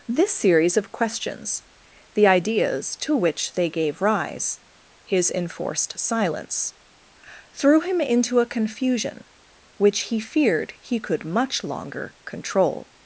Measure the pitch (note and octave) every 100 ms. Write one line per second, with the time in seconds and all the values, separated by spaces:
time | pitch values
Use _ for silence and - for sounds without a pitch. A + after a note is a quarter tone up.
0 | - C4 G4+ - G3+ E3 E3+ G#3+ G3+ -
1 | A3+ - - - G#3 - - _ _ -
2 | - - G3+ F#3 F3+ A3 E3 C3 D3 -
3 | - D4 F3 - - - E3+ E3 D#3 D3+
4 | G3+ G#3 - - - - _ _ _ _
5 | - F#3+ E3+ F#3 E3+ - D#3+ D#3 - -
6 | - A3+ F#3 A#2 C2+ - - - _ _
7 | _ - - - - - C#4 D#4 E4+ F4+
8 | - A#3+ A#3+ B3 A#3 A#3 A3 - B3+ A#3+
9 | - - - _ _ _ _ _ G3+ G3+
10 | - A3+ A3 D#4 C4+ D#3 - - - A#3
11 | - D#3+ D#3+ F#3+ C4+ - E3 C3+ D3 -
12 | - - - - - G3 E3 - - _